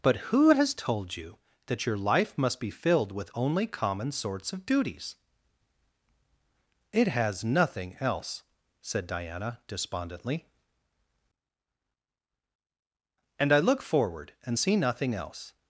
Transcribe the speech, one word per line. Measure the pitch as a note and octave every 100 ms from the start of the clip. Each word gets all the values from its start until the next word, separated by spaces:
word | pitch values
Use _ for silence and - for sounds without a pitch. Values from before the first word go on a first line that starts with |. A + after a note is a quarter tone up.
But | C#3 A2
who | - B3+ D#4
has | C#4+ C#4+
told | - - G#2+ F2+
you | - E2 - _ _ -
that | A#2+
your | - G#2
life | G2 C3+ G#3+ -
must | B2+ -
be | G#2+
filled | - E3 E3 G2+
with | G2 G2+
only | B2 C3 E3+ A3
common | - G#2 G2 C3
sorts | - G#2 F#2+ -
of | F#3
duties?" | - C#4 F3 D#2+ - - _ _ _ _ _ _ _ _ _ _ _ _ _ _ _ _ _
"It | A3 G#3+
has | A#2+ A2 F#2
nothing | A2 D3+ E3+ - F#2 -
else," | C3 E2+ - - _ _ _ _
said | - G#2+ F2+
Diana | F2 E2+ E2+ A2 A#2 -
despondently. | G2 - F2+ E2+ F2 A#2 D#3+ _ _ _ _ _ _ _ _ _ _ _ _ _ _ _ _ _ _ _ _ _ _ _ _ _ _ _ _ _ -
"And | C#3+
I | D3
look | F#3 C#4
forward | - D3+ G#2 E2 - _ -
and |
see | A#2 - G#3
nothing | C3 A#2+ C3
else. | G2+ D2+ - - _